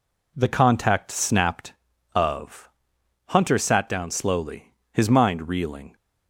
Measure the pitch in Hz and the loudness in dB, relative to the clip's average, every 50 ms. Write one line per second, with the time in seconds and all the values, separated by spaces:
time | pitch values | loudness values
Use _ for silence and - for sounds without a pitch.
0 | _ _ _ _ _ _ _ 135 123 123 - - 131 123 117 110 - 110 101 95 | _ _ _ _ _ _ _ -2 -2 0 4 4 4 4 4 4 2 0 0 0
1 | - - - - - - - 95 90 85 - - - - _ _ _ _ _ _ | -2 -8 -6 -6 -2 2 2 2 2 2 -2 -6 -16 -20 _ _ _ _ _ _
2 | _ _ _ 95 82 76 71 69 73 - - - - _ _ _ _ _ _ _ | _ _ _ 0 0 0 -2 -6 -12 -16 -18 -20 -20 _ _ _ _ _ _ _
3 | _ _ _ _ _ - - 185 180 - 185 180 - - 117 101 98 _ 104 92 | _ _ _ _ _ -2 0 0 2 2 0 -2 0 0 0 0 0 _ -6 -6
4 | 87 82 - - - 98 92 87 80 76 69 67 _ _ _ _ _ _ _ - | -4 -6 -8 -4 -2 -2 -2 -2 -4 -6 -12 -16 _ _ _ _ _ _ _ -2
5 | 113 104 127 131 123 101 87 80 80 80 90 90 85 76 71 71 71 80 _ _ | 2 4 4 4 4 2 0 -4 -6 -6 -4 -4 -4 -6 -8 -12 -16 -20 _ _
6 | _ _ _ _ _ | _ _ _ _ _